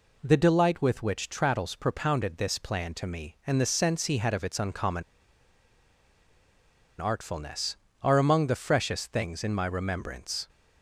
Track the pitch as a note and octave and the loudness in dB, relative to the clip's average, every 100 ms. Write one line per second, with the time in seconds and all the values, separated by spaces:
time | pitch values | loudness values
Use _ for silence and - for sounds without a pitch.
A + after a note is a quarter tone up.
0 | _ _ C3 D3 E3+ E3 F3 E3+ C3+ - | _ _ 4 6 6 6 4 4 0 2
1 | A2 F#2 - - D3 A#2+ E2+ - C3 - | -2 -2 -6 -2 0 0 -4 -2 -4 -2
2 | D#3 C#3+ G#2 E2+ G2 - - G2 E2+ E2+ | 0 0 -2 -2 -4 -4 -4 -4 -4 -6
3 | F#2+ E2+ D2 - - C3+ B2 - E3+ D#3+ | -6 -6 -10 -10 -2 0 2 2 0 0
4 | - C3+ A#2 G2 F#2+ - G2+ - G2+ F2 | -2 0 0 0 -4 -2 -4 -2 -2 -2
5 | - _ _ _ _ _ _ _ _ _ | -8 _ _ _ _ _ _ _ _ _
6 | _ _ _ _ _ _ _ _ _ - | _ _ _ _ _ _ _ _ _ -6
7 | F#2+ A2 - E2 D2+ - - - _ _ | -2 -2 -4 -8 -6 -6 -6 -6 _ _
8 | C3 C#3 C#3+ D#3+ C#3+ B2+ - C#3+ - F2+ | 4 4 6 4 2 -2 2 0 2 -4
9 | - A2+ F2 E2 A2 G2+ F#2 F2+ F#2+ F2+ | -4 -4 -4 -4 -2 0 0 -2 -2 -4
10 | - B1+ - - - _ _ _ | -6 -12 -8 -8 -8 _ _ _